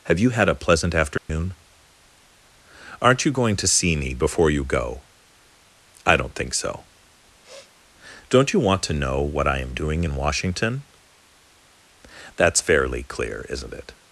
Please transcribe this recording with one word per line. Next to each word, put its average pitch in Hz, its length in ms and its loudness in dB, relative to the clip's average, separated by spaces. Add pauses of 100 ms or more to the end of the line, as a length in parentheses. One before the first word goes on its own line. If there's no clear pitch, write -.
"Have 85 120 2
you 120 140 4
had 110 180 2
a 76 60 0
pleasant 85 400 2
afternoon?" 80 580 -2 (1500)
"Aren't 127 200 4
you 156 80 2
going 123 260 2
to - 100 -2
see 85 280 2
me 67 200 -4
before 78 340 2
you 71 160 0
go?" 60 380 -4 (1040)
"I 82 100 6
don't 62 160 -4
think - 220 -6
so." - 300 -6 (1400)
"Don't 131 240 4
you 208 80 4
want 95 220 4
to - 100 -4
know 69 280 0
what 73 280 0
I 67 80 0
am 64 180 -8
doing 78 300 -2
in 73 100 -2
Washington?" 90 720 -4 (1500)
"That's 87 260 2
fairly 65 400 2
clear, 57 480 -8
isn't 58 240 -8
it?" - 220 -18 (160)